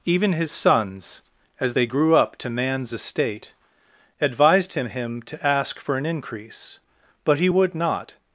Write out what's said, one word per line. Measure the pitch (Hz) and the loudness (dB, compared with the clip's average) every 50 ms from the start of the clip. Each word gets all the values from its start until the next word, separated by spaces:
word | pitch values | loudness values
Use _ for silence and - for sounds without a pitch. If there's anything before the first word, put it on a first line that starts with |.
| _ | _
Even | 175 175 180 208 202 175 | 0 0 2 2 0 0
his | 160 165 151 | 0 -2 -2
sons, | - - - 185 143 117 107 95 95 95 - - - - _ _ _ _ _ _ _ _ | -2 2 4 4 4 4 2 -2 -8 -10 -12 -12 -12 -14 _ _ _ _ _ _ _ _
as | 131 123 | -4 0
they | 120 131 123 | 0 0 0
grew | 117 120 139 156 160 165 | 0 0 0 2 4 4
up | 147 117 - - | 4 4 2 -2
to | - - 127 | -10 -8 -6
man's | 117 120 127 131 135 131 131 113 | -4 -2 -2 -2 -2 -4 -4 -6
estate, | 117 110 - - - - 143 120 104 101 - - _ _ _ _ _ _ _ _ _ _ _ _ _ _ | -6 -6 -6 -6 -2 -2 -2 -2 -4 -8 -14 -20 _ _ _ _ _ _ _ _ _ _ _ _ _ _
advised | 151 139 123 117 147 156 175 196 180 - - | -2 -2 4 6 6 6 6 4 2 0 -4
him | 151 123 | -4 -4
him | 113 104 127 120 117 117 120 | -4 -6 -6 -6 -6 -8 -10
to | 117 - 156 - - | -10 -12 -12 -2 0
ask | 143 143 139 139 - - - | 0 0 0 0 -4 -8 -8
for | - - 135 | -4 -4 -2
an | 131 139 | -2 -2
increase, | 160 170 151 - - 120 104 107 110 - - - - - - _ _ _ _ _ _ _ _ _ | -4 -4 -6 -6 -8 -10 -12 -12 -14 -16 -16 -16 -16 -18 -20 _ _ _ _ _ _ _ _ _
but | 151 147 143 | 2 2 4
he | 175 | 4
would | 185 175 185 190 180 185 | 2 4 4 2 2 0
not. | 160 170 160 113 92 110 - - _ _ _ | -2 -2 -2 -2 -4 -6 -12 -20 _ _ _